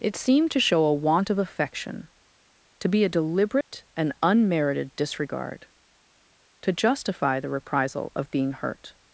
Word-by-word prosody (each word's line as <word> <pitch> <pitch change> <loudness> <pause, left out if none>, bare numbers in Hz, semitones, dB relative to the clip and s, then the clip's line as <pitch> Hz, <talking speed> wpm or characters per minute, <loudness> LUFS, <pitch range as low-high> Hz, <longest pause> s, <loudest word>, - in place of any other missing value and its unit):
It 210 - -2
seemed 290 +5 +4
to 275 - +2
show 170 -10 +5
a 150 -1 +4
want 155 +7 +2
of 210 - +1
affection, 200 -2 -4 0.7
to 195 - -1
be 210 +2 +4
a 200 - +3
deliberate 185 - 0
and 155 -3 0
unmerited 165 -8 +2
disregard, 145 -1 -5 1.0
to 190 - +1
justify 180 - 0
the - - -7
reprisal 135 -1 -2
of 135 +1 -5
being 135 -1 -1
hurt. - - -8
165 Hz, 145 wpm, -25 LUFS, 145-205 Hz, 1.0 s, show